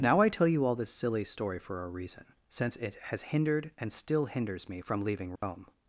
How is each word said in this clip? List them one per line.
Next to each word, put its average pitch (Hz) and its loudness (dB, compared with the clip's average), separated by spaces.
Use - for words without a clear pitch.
"Now 131 6
I 214 8
tell 175 4
you 156 4
all 123 4
this 117 -2
silly 113 0
story 95 -2
for 90 -6
a 90 -6
reason, 90 -8
since - -2
it 104 -6
has - -4
hindered 151 0
and 110 -4
still 151 0
hinders 104 -4
me 90 -8
from 104 -2
leaving 98 -2
Rome. 92 -8